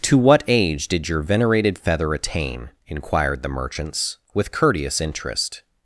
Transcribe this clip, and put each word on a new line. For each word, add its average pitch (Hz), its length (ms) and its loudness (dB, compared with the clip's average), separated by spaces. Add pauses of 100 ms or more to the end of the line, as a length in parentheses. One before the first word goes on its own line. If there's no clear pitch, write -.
"To 143 140 4
what 135 300 8
age 90 400 0
did 87 200 -2
your 80 140 0
venerated 107 560 2
feather 80 360 0
attain?" 64 560 -6 (180)
inquired 71 560 -2
the 69 60 -6
merchants, 69 680 -6 (160)
with 101 180 -2
courteous 82 480 0
interest. - 640 -6 (240)